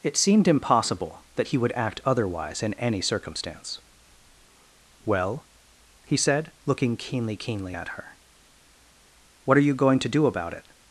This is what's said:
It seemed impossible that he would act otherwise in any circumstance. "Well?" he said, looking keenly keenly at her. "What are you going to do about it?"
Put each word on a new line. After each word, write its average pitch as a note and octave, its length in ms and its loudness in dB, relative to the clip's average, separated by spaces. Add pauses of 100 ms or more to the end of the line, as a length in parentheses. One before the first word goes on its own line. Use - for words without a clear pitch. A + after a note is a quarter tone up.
It D3+ 140 -2
seemed G3+ 300 6
impossible A#2 720 2 (140)
that - 140 -2
he D3 80 0
would A#2+ 160 0
act A2+ 320 -4
otherwise F#2 580 -2
in G#2+ 120 -4
any A2+ 260 -4
circumstance. - 800 -8 (1200)
"Well?" G2+ 400 -2 (640)
he D3 100 0
said, D3+ 340 -2 (140)
looking B2+ 320 -2
keenly A2+ 400 -6
keenly F#2+ 400 -8
at E2+ 240 -10
her. - 220 -18 (1300)
"What C3+ 100 6
are C#3+ 100 6
you C#3+ 80 2
going C3 260 4
to C3 80 -4
do C#3+ 180 4
about F2 260 -2
it?" - 140 -16 (240)